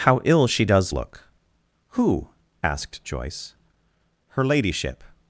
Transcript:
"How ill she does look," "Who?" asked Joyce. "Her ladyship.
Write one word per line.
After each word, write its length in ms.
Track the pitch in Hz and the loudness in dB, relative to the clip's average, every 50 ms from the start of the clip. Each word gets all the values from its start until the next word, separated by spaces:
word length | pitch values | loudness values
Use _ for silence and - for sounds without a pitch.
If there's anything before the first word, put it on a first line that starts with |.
| - | 4
"How 120 | 131 127 127 - | 2 2 2 2
ill 240 | - 165 165 131 | 2 4 4 4
she 180 | 117 - - 113 | 2 2 0 2
does 300 | 101 101 95 92 - | 4 4 2 2 0
look," 340 | 76 64 58 _ - - _ _ _ _ _ _ _ _ _ _ _ _ _ _ - - | -4 -8 -8 _ -14 -20 _ _ _ _ _ _ _ _ _ _ _ _ _ _ -2 0
"Who?" 300 | 247 190 101 - - - _ _ _ _ _ _ | 2 2 0 0 -4 -12 _ _ _ _ _ _
asked 420 | - 76 73 73 - - - - | -4 -4 -4 -4 -8 -14 -16 -20
Joyce. 520 | _ - - 64 62 69 - - - - _ _ _ _ _ _ _ _ _ _ _ _ _ _ _ _ | _ -10 -10 -8 -8 -10 -12 -14 -16 -18 _ _ _ _ _ _ _ _ _ _ _ _ _ _ _ _
"Her 120 | _ 139 131 | _ -2 0
ladyship. 580 | 131 147 147 113 92 78 - - 67 65 _ - - - _ _ | 0 0 0 0 -2 -4 -4 -6 -8 -10 _ -20 -20 -20 _ _